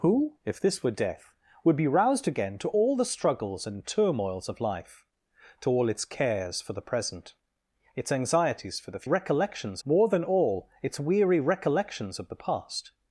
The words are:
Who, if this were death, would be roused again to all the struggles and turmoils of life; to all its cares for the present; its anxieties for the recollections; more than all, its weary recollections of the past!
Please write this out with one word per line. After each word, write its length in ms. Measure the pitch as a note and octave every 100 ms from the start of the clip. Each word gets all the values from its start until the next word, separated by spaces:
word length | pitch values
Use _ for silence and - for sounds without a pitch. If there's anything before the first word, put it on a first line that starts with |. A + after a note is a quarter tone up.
Who, 380 | E3 B3 D4+ _
if 140 | - -
this 220 | F#3+ -
were 240 | B2+ G#2
death, 300 | G2+ E2 - _ _ -
would 120 | E3+
be 120 | D3 D3+
roused 400 | D#3+ A#3 C#4 -
again 300 | C3 G2 G2+
to 100 | -
all 260 | G#3 A#3
the 100 | C4
struggles 640 | B3 - E3 C3+ G#2+ F#2+ -
and 180 | G2+
turmoils 640 | - - G#3 B2+ G2 F#2 -
of 100 | -
life; 460 | A2 F#2 - - _ _ _ _ - _
to 100 | C#3
all 200 | B2 A#2
its 160 | G#2+
cares 540 | - - C3 G#2 F#2 -
for 140 | -
the 80 | G2+
present; 540 | - A#2+ - F2+ - _ _ _ _ _ _
its 160 | - -
anxieties 680 | C3+ B2+ E3 E3 A2+ G2 -
for 100 | -
the 160 | G2
recollections; 800 | B2+ F#3 - D3 G3 - G#2+ F#2+
more 240 | C3+ E3 A3
than 160 | F#3
all, 440 | E3+ F#3+ C#3 F#2+ - _
its 160 | C3+ -
weary 400 | D3 G3+ F#3+ F3
recollections 800 | C3+ F#3 D3+ D#3 G#3 - G2+ -
of 80 | F#2
the 80 |
past! 560 | - - A#2+ - - - _ _